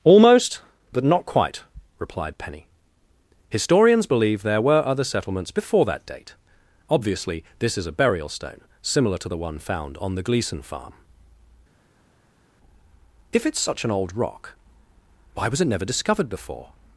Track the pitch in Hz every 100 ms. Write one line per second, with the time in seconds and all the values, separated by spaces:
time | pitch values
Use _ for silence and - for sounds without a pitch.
0 | 160 202 233 240 - - - _ _ 127
1 | 135 175 - - 80 - - - _ _
2 | 82 - 78 - - 76 _ _ _ _
3 | _ _ _ _ _ 110 - 175 226 233
4 | 202 123 107 104 104 107 127 151 139 135
5 | 131 104 95 95 90 - - 208 120 73
6 | - - - - _ _ _ _ _ 151
7 | 104 90 - 82 - _ 117 104 82 76
8 | 135 90 73 - 69 - _ _ - 151
9 | 113 90 90 87 85 78 - 92 71 -
10 | 95 92 90 120 - 71 - 69 64 -
11 | _ _ - _ _ - _ _ _ _
12 | _ _ _ _ _ _ _ _ _ _
13 | _ _ _ 131 - - - - 120 98
14 | 92 101 113 - - - _ _ _ _
15 | _ _ _ - 107 139 165 98 95 -
16 | - 214 143 92 - 62 - _ _